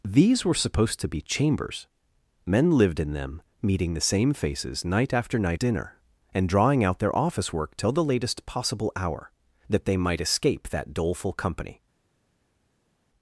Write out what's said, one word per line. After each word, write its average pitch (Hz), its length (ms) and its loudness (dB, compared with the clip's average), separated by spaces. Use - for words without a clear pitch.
These 185 360 6
were 170 120 2
supposed - 440 0
to - 80 -4
be 76 140 -4
chambers. - 680 -2
Men 127 260 4
lived 101 280 4
in 73 140 -2
them, 71 280 -8
meeting 90 340 0
the - 120 -2
same 120 260 2
faces 71 520 -6
night 104 260 0
after 123 260 -2
night 87 220 0
dinner, 110 420 -4
and 92 160 0
drawing 117 340 4
out 92 160 0
their 104 160 0
office 131 380 -2
work 78 240 -6
till 107 160 0
the 165 100 2
latest 123 420 -2
possible 110 500 -4
hour, 85 360 -6
that 104 160 0
they 98 120 2
might 87 240 0
escape - 480 -2
that 71 240 -6
doleful 87 400 -2
company. - 480 -6